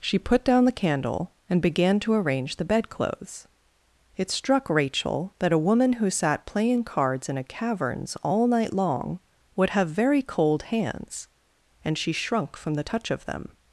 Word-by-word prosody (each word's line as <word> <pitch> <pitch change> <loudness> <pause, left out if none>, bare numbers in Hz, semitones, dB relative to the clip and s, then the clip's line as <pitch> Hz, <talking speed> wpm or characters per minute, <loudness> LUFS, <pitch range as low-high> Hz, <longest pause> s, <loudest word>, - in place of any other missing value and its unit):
She 195 - +1
put 245 +4 +2
down 250 -1 +6
the 255 - +5
candle 155 - -2 0.2
and 180 -1 +2
began 180 +4 +3
to 225 0 +1
arrange 140 -9 0
the 180 - -4
bedclothes. 220 +4 -3 0.7
It 190 -1 -3
struck 270 -4 +1
Rachel 155 +4 0
that 175 -2 +2
a - - +6
woman 230 +10 +4
who 220 -5 0
sat 175 -6 0
playing 235 +3 +1
cards 130 - -2
in 140 - -3
a 130 - -5
caverns 230 - -4
all 225 +5 +2
night 230 -2 +2
long 185 -2 -2 0.4
would 190 0 +3
have 195 -3 +2
very 255 - +3
cold 155 - +1
hands, 225 -6 -5 0.6
and 155 - -1
she 165 +1 -1
shrunk 165 0 -2
from 155 - -5
the 150 0 -2
touch 225 +9 -4
of - - -4
them. - - -9
190 Hz, 175 wpm, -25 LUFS, 155-230 Hz, 0.7 s, down